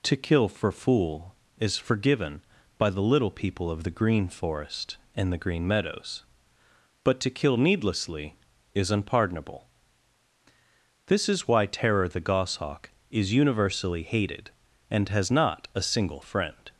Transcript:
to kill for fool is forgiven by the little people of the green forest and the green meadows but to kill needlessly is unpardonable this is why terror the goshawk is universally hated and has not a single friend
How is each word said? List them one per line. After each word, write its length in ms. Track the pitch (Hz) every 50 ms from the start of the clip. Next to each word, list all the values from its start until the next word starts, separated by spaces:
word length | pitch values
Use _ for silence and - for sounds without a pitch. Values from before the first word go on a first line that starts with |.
| -
to 120 | - 143
kill 340 | 135 - - 156 143 113 95
for 220 | - - - 104
fool 640 | 90 - - 131 127 110 90 80 76 78 85 95 - _ _ _ _
is 200 | _ 110 101 -
forgiven 680 | - - - 120 104 101 139 143 113 92 73 73 - _ _ _ _ _ _ _
by 120 | _ 107 104
the 120 | 92 98
little 300 | 98 110 135 147 123 95
people 380 | - - - 95 - - 90 85
of 140 | 82 80
the 80 | 82 90
green 380 | 82 - 110 110 113 107 95 87
forest 680 | - - - 82 78 76 73 - - - - - - - _ _ _
and 180 | - 98 92
the 60 | 90 85
green 300 | - 95 85 82 85 92
meadows 560 | 107 107 87 78 - - - - - - _ _ _ _ _ _ _ _ _ _ _ _ _ _ _ _ _
but 160 | 135 127 127
to 100 | - 131
kill 280 | - - - 143 127 117
needlessly 800 | 131 170 202 180 110 98 87 - - - 82 76 76 76 - _ _ _ _ _ _ _ _
is 160 | 101 95 90
unpardonable 800 | 104 104 101 - - 120 107 92 87 80 71 - - - _ _ _ _ _ _ _ _ _ _ _ _ _ _ _ _ _ _ _ _ _ _ _ _ _ _ _ _ _
this 220 | - 190 208 - -
is 180 | 202 175 -
why 200 | - 120 110 104
terror 420 | 92 - - - 113 104 98 92 87
the 120 | - 90
goshawk 680 | 82 - 95 95 92 - - - 80 73 73 - - - _ _ _ _
is 240 | - 113 101 92 107
universally 680 | 131 147 143 123 110 101 95 - - - 92 87 85 85
hated 480 | - - 113 101 82 - - - - _ _ _ _ _ _ _ _
and 180 | 110 104 101
has 240 | 98 98 107 95 87
not 380 | 120 151 160 107 82 - - - _
a 60 | 98
single 400 | - - - 120 101 82 73 69
friend 500 | - - - 101 87 76 - _ _ - _